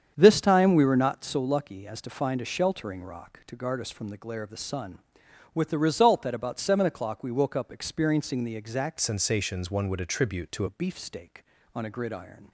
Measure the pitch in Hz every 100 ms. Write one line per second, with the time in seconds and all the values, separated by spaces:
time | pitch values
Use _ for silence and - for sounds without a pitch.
0 | _ - 196 208 208 185 190 170 135 131
1 | 131 - - 143 127 143 - 98 101 110
2 | - - 135 131 113 - 185 190 107 92
3 | 90 85 - - - 120 127 127 113 -
4 | 107 104 113 113 104 110 - 143 101 87
5 | _ _ _ - - 160 156 156 156 -
6 | 233 190 131 120 123 - - 196 185 -
7 | 110 107 131 120 139 139 - 101 - -
8 | 156 151 - 127 120 110 110 123 147 -
9 | - 101 - 110 - 92 90 98 98 92
10 | 87 - 123 92 80 - 98 _ 180 -
11 | - - 87 - _ _ _ 120 107 110
12 | 117 98 92 - -